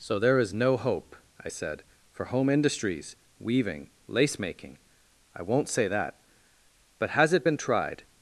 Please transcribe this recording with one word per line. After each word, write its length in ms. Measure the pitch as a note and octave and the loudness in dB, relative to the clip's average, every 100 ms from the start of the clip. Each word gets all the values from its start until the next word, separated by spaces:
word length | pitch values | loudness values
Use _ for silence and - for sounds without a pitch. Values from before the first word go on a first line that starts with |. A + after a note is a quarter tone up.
So 140 | - G#2 | -2 0
there 220 | A#2+ C3 | 4 4
is 120 | G#2 | 2
no 260 | G2+ B2+ B2+ | 0 2 2
hope," 380 | B2+ F2 - - _ - | 0 -2 -6 -20 _ -14
I 40 | - | -12
said,' 360 | - E2 D2 - _ _ | -8 -8 -8 -14 _ _
for 140 | - F#2 | -10 -4
home 200 | B2 C3+ | 0 2
industries, 720 | C#3+ D3 - G#2 D#2+ - - _ _ | 4 2 0 -4 -4 -10 -20 _ _
weaving, 520 | G2+ B2+ G#2 D2 C#2+ _ - | 0 0 0 -6 -12 _ -4
lace 320 | A#2 C#3+ - | 0 0 0
making."" 380 | F#2 - C#2 C2 _ _ _ _ _ - | -6 -8 -16 -20 _ _ _ _ _ -12
I 60 | |
won't 260 | F2 C3 - | 0 0 0
say 200 | - G2+ | 0 0
that''" 280 | G#2 D#2 - _ _ _ _ _ _ _ _ | 0 -4 -8 _ _ _ _ _ _ _ _
But 120 | G#2+ | -2
has 240 | C3 D#3 | 4 4
it 100 | F3 | 4
been 160 | E3 D3 | 2 0
tried 460 | - A2 D2 D2 - _ | 0 0 0 -8 -16 _